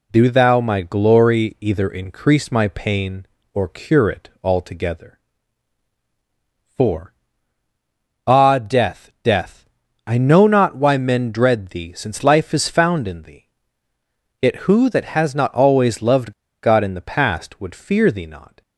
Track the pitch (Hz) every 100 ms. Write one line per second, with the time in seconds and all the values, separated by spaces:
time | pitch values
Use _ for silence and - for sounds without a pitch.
0 | _ 113 123 127 123 123 120 98 87 104
1 | 107 113 117 113 110 - 107 98 95 92
2 | 95 - 147 147 - 117 104 - 107 101
3 | 95 95 - _ _ 101 92 - - 156
4 | 101 - - _ 95 92 - 85 87 82
5 | - _ _ _ _ _ _ _ _ _
6 | _ _ _ _ _ _ _ - 120 80
7 | - _ _ _ _ _ _ _ _ _
8 | _ _ - 131 135 135 104 127 101 -
9 | _ _ 117 98 - _ _ _ _ _
10 | - 120 131 170 214 208 185 131 143 139
11 | 127 123 120 107 127 117 92 87 85 -
12 | 107 - 135 156 - 151 - - 170 170
13 | 101 85 78 71 _ _ _ _ _ _
14 | _ _ _ _ 127 - - 214 254 143
15 | - 156 160 135 131 117 139 135 123 110
16 | 110 135 110 - _ _ 117 110 101 90
17 | - - 135 82 - - 92 - - 202
18 | 214 104 82 73 - _ _